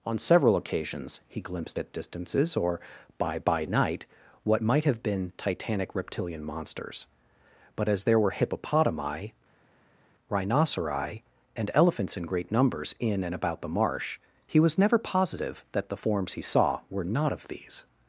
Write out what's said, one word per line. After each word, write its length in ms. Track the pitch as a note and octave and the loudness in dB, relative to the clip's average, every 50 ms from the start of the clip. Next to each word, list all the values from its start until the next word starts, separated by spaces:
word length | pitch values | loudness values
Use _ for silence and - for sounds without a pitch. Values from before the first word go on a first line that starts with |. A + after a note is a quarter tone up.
| _ | _
On 140 | A#2 A2+ | -4 -2
several 380 | G#2+ - - E3 F3 D3 A#2+ G2+ | -2 4 6 6 8 8 6 4
occasions 640 | F2 - - - E2 D#2 - - C#2+ C2+ - - - _ | 4 0 -2 -4 -4 -4 -4 -8 -8 -8 -10 -10 -12 _
he 140 | _ - G#2+ | _ -10 -10
glimpsed 380 | F2+ - F2+ F2 D#2+ - - | -8 -6 -6 -6 -6 -6 -6
at 140 | F2 - _ | -6 -6 _
distances 640 | - E2+ D#2+ - - F2 F2 - - - D#3 E3 - | -8 -8 -8 -8 -8 -8 -6 -2 0 0 0 2 0
or 240 | A2 F2 F2 F2 - - - - - - - _ | 0 0 0 -2 -4 -8 -18 -20 -20 -20 -20 _
by 200 | _ F2+ D#2+ D#2+ | _ -2 -2 -2
by 280 | E2 - - E2+ D#2+ D#2+ | 0 0 0 0 0 0
night 400 | D#2 G2 C3 C3 E2 E2 D#2 - _ - _ - - - _ _ | 0 2 2 2 2 -2 -6 -8 _ -20 _ -20 -20 -20 _ _
what 200 | G#2+ G#2+ A2 | 0 2 2
might 220 | A2+ A2 B2+ D3+ D3 | 2 2 2 2 2
have 180 | D#3 A#2+ A2 | 2 0 0
been 300 | - G#2+ G2+ F#2+ F#2 F2 _ | -2 -2 -2 -2 -4 -6 _
titanic 580 | - - G2+ F#2 - - - A2 G2 F#2+ - - | -4 -4 -4 -2 -2 -2 -4 -2 -2 -2 -4 -4
reptilian 480 | G2 F2+ - - - G2 F2 E2 D#2 D2+ | -6 -6 -4 -6 -6 -6 -6 -6 -8 -8
monsters, 640 | D2+ D2+ D#2+ D2+ - - - - - - - - _ _ _ _ _ _ _ _ _ _ _ - - _ | -8 -8 -6 -6 -6 -6 -8 -10 -8 -8 -8 -8 _ _ _ _ _ _ _ _ _ _ _ -20 -14 _
but 120 | - G#2+ | -2 0
as 160 | G#2 G#2 F#2+ - | 0 0 2 4
there 160 | A#2 A2+ A2+ | 4 4 4
were 100 | G#2 G2 | 4 2
hippopotami, 1040 | - - - - F#2 - - - - D#3 D#3 A2+ E2 D2+ C#2+ C#2+ D2+ D#2+ F#2+ A2 _ _ _ _ _ _ _ _ _ _ _ _ _ _ _ _ _ _ _ _ | 2 0 -2 -2 -2 -8 -4 0 2 2 2 2 0 -2 -4 -6 -6 -6 -8 -12 _ _ _ _ _ _ _ _ _ _ _ _ _ _ _ _ _ _ _ _
rhinoceri, 920 | G#2+ G2 F#2+ G2 A2+ C#3+ D#3+ - - G2 E2 D#2 C#2+ C#2+ C#2+ D2+ F#2+ A2 _ _ _ _ _ _ _ | -2 -2 0 2 2 2 4 2 2 0 -2 -2 -2 -4 -4 -6 -8 -12 _ _ _ _ _ _ _
and 160 | - A2 G2 - | -4 -4 2 4
elephants 440 | C#3+ E3+ F3+ - - G2 F2+ - | 4 4 4 4 0 -4 -4 -4
in 60 | F#2 E2+ | -6 -4
great 280 | D#2+ F#2+ F2+ E2+ - | -2 -2 -4 -2 0
numbers 420 | G#2 A#2 C3+ B2 F2+ D2+ D2+ - - _ | 2 2 2 2 2 -2 -6 -6 -6 _
in 240 | A#2+ A2+ G#2 G2 F#2 | -2 -2 0 0 -2
and 100 | F2 F2 | -2 -4
about 280 | E2 - F2 E2 - | -2 -2 -4 -4 -4
the 80 | - D#2+ | -6 -4
marsh 500 | E2 G2+ A2 E2 C2+ B1+ - - - - _ _ _ _ _ | 0 0 0 0 0 -4 -6 -8 -10 -14 _ _ _ _ _
he 140 | _ - D#3 | _ 4 4
was 180 | D#3+ E3 - | 4 6 4
never 200 | - G3 G#3 A#3+ | 4 4 4 4
positive 640 | A3+ A3+ - - F#3 F#3+ - - - D2+ C2 - - - _ | 2 0 0 0 0 0 0 -2 -4 -4 -6 -6 -10 -18 _
that 160 | - G#2 - | -4 -4 -2
the 100 | _ G2+ | _ -8
forms 380 | - - A#2 G#2 G2+ F#2+ - | -4 0 0 0 0 0 -2
he 80 | - - | -4 -2
saw 400 | - - - C3+ G2 D2 C2 - - _ | -2 2 4 4 4 4 2 -2 -6 _
were 160 | F#2+ G2 F2 | -6 -4 -2
not 260 | F2 A2 C#3 D#3 C#3+ | -2 -2 0 0 -2
of 160 | F#2 D#2 - - | -2 -4 -8 -14
these. 360 | D2 - - - - - - _ _ _ _ | -14 -14 -12 -12 -12 -12 -12 _ _ _ _